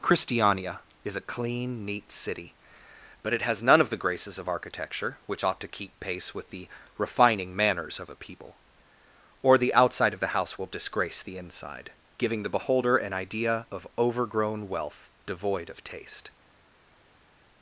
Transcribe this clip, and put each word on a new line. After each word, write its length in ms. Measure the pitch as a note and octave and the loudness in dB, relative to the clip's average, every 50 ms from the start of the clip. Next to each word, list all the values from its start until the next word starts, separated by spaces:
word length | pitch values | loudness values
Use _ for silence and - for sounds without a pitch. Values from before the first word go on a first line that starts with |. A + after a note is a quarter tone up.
Christiania 800 | - - F3 - - - B2 A#2 A2 G#2 G2 F#2+ F#2 F2+ F2+ - - _ _ _ _ | 6 4 4 4 4 0 2 6 6 6 6 4 0 -6 -8 -8 -14 _ _ _ _
is 120 | G#2 F#2+ | -6 -6
a 60 | G2 | -6
clean, 640 | - - - - A#2+ A#2+ A#2+ A#2+ B2 B2+ B2 A2+ G2+ | -6 -6 -6 -4 -4 -2 -2 -2 -4 -4 -6 -6 -6
neat 260 | G2+ G2+ G#2 - - | -6 -6 -6 -8 -12
city; 440 | - - - G#2+ F#2 E2+ F2 F2+ _ _ - - - - - - - - - - - - | -12 -8 -6 -6 -6 -6 -10 -16 _ _ -20 -20 -20 -20 -20 -20 -20 -20 -20 -20 -20 -6
but 120 | - A2 A#2 | -2 -2 -2
it 100 | A2+ - | 0 0
has 180 | A#2+ A2+ F#2+ | -2 -2 2
none 180 | A2 B2+ D3 D#3+ | 6 8 8 8
of 120 | D3 - | 8 2
the 100 | A#2 F2+ | 0 -2
graces 380 | - F#2 F2+ F2 - G2+ F#2 F#2+ | -2 -2 -2 -2 -6 -10 -8 -6
of 80 | F2+ F2+ | -4 -4
architecture, 720 | F2 E2+ - - - - D#2+ - - - G#2 A#2 C3+ - _ | -4 -4 -6 -10 -8 -8 -8 -6 -6 -6 -6 -6 -6 -8 _
which 160 | - G2+ - - | -6 -4 0 0
ought 180 | F#2+ F#2+ - | 0 0 -2
to 60 | - | -8
keep 320 | F#2+ - - G2+ F#2 _ _ | -12 -10 -10 -12 -12 _ _
pace 340 | - G2 F2+ F2+ - - - | -6 -6 -6 -4 -6 -6 -8
with 160 | G2 - - | -10 -10 -10
the 180 | - F2+ F#2 - - - - - _ | -12 -12 -12 -14 -16 -20 -20 -18 _
refining 580 | - G#2 - - - B2 A#2+ A2+ G2 F#2 F2+ F2+ | -4 -4 -2 6 6 8 8 6 2 -4 -6 0
manners 440 | G2 G#2+ G#2+ F#2+ F2 D#2+ D2+ - - | 2 2 2 2 0 -4 -6 -8 -8
of 100 | F2+ - | -8 -10
a 60 | - | -12
people 420 | _ - - F2+ - - - - _ _ _ _ _ _ _ _ _ - - - - - _ _ _ - | _ -14 -14 -14 -14 -16 -18 -18 _ _ _ _ _ _ _ _ _ -20 -20 -20 -20 -20 _ _ _ 6
or 160 | C3+ C3 B2 | 6 8 8
the 140 | B2 B2 - | 6 4 6
outside 380 | A#2+ B2+ B2 - - B2 G#2+ G2 | 6 6 6 4 2 2 2 2
of 60 | F#2+ | 0
the 140 | - - - | -4 0 0
house 260 | G2+ F#2 - - | 0 0 -2 -4
will 80 | - F#2+ | -8 -8
disgrace 580 | F2+ - F2 - - - G#2+ F#2 E2+ - - - | -8 -6 -6 -6 -4 0 -2 -2 -2 -2 -8 -8
the 140 | G2+ F#2 | -10 -10
inside, 560 | F#2 F2+ F2 - - - D2+ C#2+ B1+ - - - _ _ _ _ | -10 -12 -12 -12 -12 -12 -12 -12 -12 -14 -16 -18 _ _ _ _
giving 260 | - B2+ A2 A2+ G#2+ G2+ | -2 0 0 0 -2 -2
the 60 | G2 | -2
beholder 480 | F#2 G2 - - C3 B2+ A#2+ B2 B2 | -2 -2 2 2 2 2 4 4 4
an 160 | B2 G#2 G2+ F#2+ | 4 2 0 -4
idea 520 | F#2+ F#2+ F#2+ - A2 A2+ A2+ A2+ A2+ A#2 _ | -6 -6 -6 -4 -2 0 0 0 0 -4 _
of 160 | - F#2 - - _ | -10 -10 -10 -8 _
overgrown 720 | - A#2+ A#2+ A#2 A#2+ A#2+ G#2+ A2 A2 G#2+ G#2+ A2 G#2+ G#2 F#2+ | 2 2 2 2 0 -2 0 0 0 0 0 -2 -4 -4 -4
wealth 400 | F#2 E2 D2+ D2+ - - - - _ _ _ | -2 -2 -2 -4 -8 -14 -20 -20 _ _ _
devoid 440 | - F#2+ E2+ G2 G2+ G2 F2+ E2+ D#2+ | -8 -8 -4 -2 -2 -2 -2 -4 -8
of 140 | D#2 - _ | -12 -14 _
taste. 480 | - - D#2 - - - - - - _ _ _ _ _ _ _ _ _ _ _ _ _ _ _ _ _ _ _ _ _ _ _ _ _ _ | -12 -12 -12 -12 -14 -16 -14 -16 -18 _ _ _ _ _ _ _ _ _ _ _ _ _ _ _ _ _ _ _ _ _ _ _ _ _ _